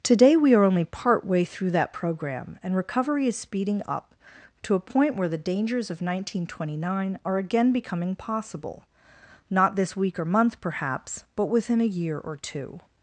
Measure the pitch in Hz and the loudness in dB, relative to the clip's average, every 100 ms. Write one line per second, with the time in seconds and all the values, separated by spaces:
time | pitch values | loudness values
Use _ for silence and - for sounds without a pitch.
0 | - 226 254 320 294 226 196 180 165 - | 4 8 8 8 6 6 6 4 0 -2
1 | 240 220 - 180 175 - 185 170 - - | 2 2 2 0 0 -2 0 0 0 -2
2 | 170 165 147 127 - - 185 185 185 247 | -4 -4 -6 -8 -10 -10 -4 -2 0 -2
3 | 262 294 262 208 - 196 196 208 - 147 | 0 0 0 -2 -6 -4 -2 -4 -4 -8
4 | _ _ - - - _ - 190 - 262 | _ _ -20 -20 -20 _ -2 -2 2 2
5 | 302 - 180 160 180 190 220 247 214 165 | 2 0 -2 -2 -2 -2 -2 -2 -4 -6
6 | 180 185 196 185 170 - 156 151 175 190 | -4 -4 -4 -6 -6 -6 -6 -4 -4 -2
7 | 190 185 - 190 190 226 247 247 - 170 | -4 -6 -4 -4 0 2 2 2 -2 -4
8 | 180 185 - 220 208 147 123 80 _ _ | -4 -6 -6 -6 -6 -10 -10 -12 _ _
9 | _ - - - _ 190 190 196 185 190 | _ -20 -20 -20 _ 2 4 2 -2 0
10 | 196 185 165 202 233 - 180 - 143 131 | -2 -2 0 2 2 0 -6 -4 -4 -4
11 | - - _ - 185 233 214 233 233 180 | -8 -16 _ -4 0 0 2 0 0 -2
12 | 165 151 - 143 - 147 127 170 _ _ | -4 -4 -8 -10 -10 -10 -10 -14 _ _